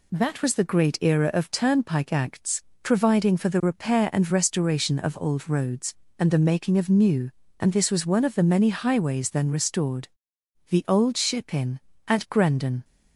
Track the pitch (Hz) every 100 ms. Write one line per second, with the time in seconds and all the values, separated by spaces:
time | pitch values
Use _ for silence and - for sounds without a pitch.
0 | _ 165 254 302 277 - 185 175 160 -
1 | 170 156 151 175 165 - 254 277 240 156
2 | 143 156 127 - - - - - - 226
3 | 220 220 208 185 190 180 180 175 220 233
4 | 214 196 170 185 180 185 170 151 - 139
5 | - - 160 143 - 147 127 127 - -
6 | - - 170 160 156 170 - 190 180 196
7 | 214 135 127 _ - _ 196 196 196 190
8 | 165 202 269 214 175 180 220 190 247 254
9 | 156 131 127 147 143 151 - - 139 127
10 | - _ _ _ _ _ _ 175 - 196
11 | 240 240 - 247 - 147 127 127 - -
12 | - 220 - 220 175 135 131 123 - _
13 | _